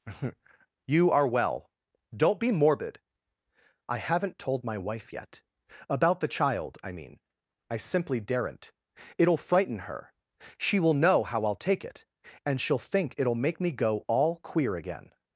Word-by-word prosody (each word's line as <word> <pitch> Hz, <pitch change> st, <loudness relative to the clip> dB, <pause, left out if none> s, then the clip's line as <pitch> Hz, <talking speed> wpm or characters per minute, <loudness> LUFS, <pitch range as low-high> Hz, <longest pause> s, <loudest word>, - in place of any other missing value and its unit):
"You 170 Hz, +5 st, +5 dB
are 145 Hz, -1 st, +5 dB
well. 120 Hz, -1 st, -1 dB, 0.5 s
Don't 205 Hz, -, +3 dB
be 235 Hz, +1 st, +1 dB
morbid." 155 Hz, -4 st, +2 dB, 0.9 s
"I -, -, -2 dB
haven't 175 Hz, +3 st, -2 dB
told 130 Hz, -1 st, -3 dB
my 110 Hz, -3 st, -5 dB
wife 105 Hz, +3 st, -8 dB
yet. -, -, -13 dB, 0.5 s
About -, -, +2 dB
the -, -, -1 dB
child, -, -, -1 dB
I 95 Hz, -, -8 dB
mean. 80 Hz, -7 st, -15 dB, 0.5 s
I 115 Hz, -, -3 dB
simply 140 Hz, -5 st, -1 dB
daren't. 125 Hz, +3 st, -4 dB, 0.4 s
It'll 170 Hz, -2 st, +5 dB
frighten 185 Hz, +2 st, +1 dB
her. -, -, -11 dB, 0.5 s
She 205 Hz, -, +3 dB
will 165 Hz, -2 st, +4 dB
know 165 Hz, +6 st, +5 dB
how 115 Hz, -2 st, -2 dB
I'll 105 Hz, -, 0 dB
take 195 Hz, -, 0 dB
it, -, -, -13 dB, 0.4 s
and 135 Hz, -3 st, -1 dB
she'll 125 Hz, -, +2 dB
think 175 Hz, -, -2 dB
it'll 125 Hz, -3 st, +1 dB
make 150 Hz, +8 st, -1 dB
me 175 Hz, -1 st, 0 dB
go 110 Hz, -6 st, -1 dB
all 150 Hz, +9 st, +2 dB
queer 150 Hz, -, -1 dB
again." 85 Hz, -, -10 dB
140 Hz, 155 wpm, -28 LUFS, 115-170 Hz, 0.9 s, You